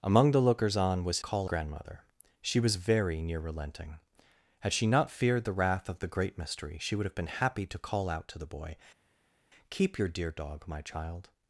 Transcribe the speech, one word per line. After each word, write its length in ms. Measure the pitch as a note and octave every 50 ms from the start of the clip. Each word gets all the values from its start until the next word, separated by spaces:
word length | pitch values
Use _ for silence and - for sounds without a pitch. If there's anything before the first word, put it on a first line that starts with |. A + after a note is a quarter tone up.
| -
Among 280 | G2+ G2 A2+ C3+ D3
the 80 | C#3 C3+
lookers 360 | B2+ B2 A#2 - A2 G#2 G2
on 280 | G#2 F#2 F#2 F#2 F2+ F2
was 160 | F2+ E2+ -
call 320 | - - - G2+ F#2+
grandmother. 580 | F2+ F2 E2 D#2 D2+ D2+ D#2 - - - - _ _ _ _ _ _ _ _
She 180 | - - - B2
was 160 | A#2 A#2 G2+
very 460 | F#2 F2 A2+ A2 A2 G2+ F2+ D#2+ D#2
near 180 | E2 E2 E2 D#2+
relenting. 580 | D#2 D#2+ D#2 D#2 D2+ D2+ - - D#2 D#2 D2+ D2+ _ _ _ - _ _ _ _ _ _ _ _
Had 120 | - B2+ -
she 120 | - A#2
not 240 | A2 A#2+ C#3+ C#3+ -
feared 340 | - - B2+ B2 B2 A#2+ A2+
the 80 | A2
wrath 360 | F#2+ F#2+ F#2 F#2 F#2 F#2 - -
of 120 | F2+ -
the 60 | -
Great 300 | E2 - F#2 F#2+ G2 -
Mystery, 420 | - E2 - - - D#2 D2+ E2 D#2+
she 140 | - - G#2+
would 120 | G2+ G2+
have 80 | F#2+ _
been 140 | - E2+ D#2+
happy 380 | - - B2+ C3 - G#2+ G2
to 120 | - - G2+
call 320 | - - - G2+ F#2+ F#2
out 180 | E2 D#2+ - -
to 100 | - D#2+
the 80 | D#2
boy: 300 | D#2 D2+ D2 D#2 D#2 D#2 _ - - - _ _ _ _ _ _ _ _ _ _ _ - - _ _
"Keep 300 | - - F#3+ F#3+ - -
your 80 | G#2
dear 240 | F2+ E2+ - E2+ E2
dog, 360 | D#2+ - D2+ D2 D2+ D2 -
my 140 | - D#2 D2+
child!" 500 | D2 - - D#2+ D#2+ D#2+ E2+ E2+ F#2 _ _ _ _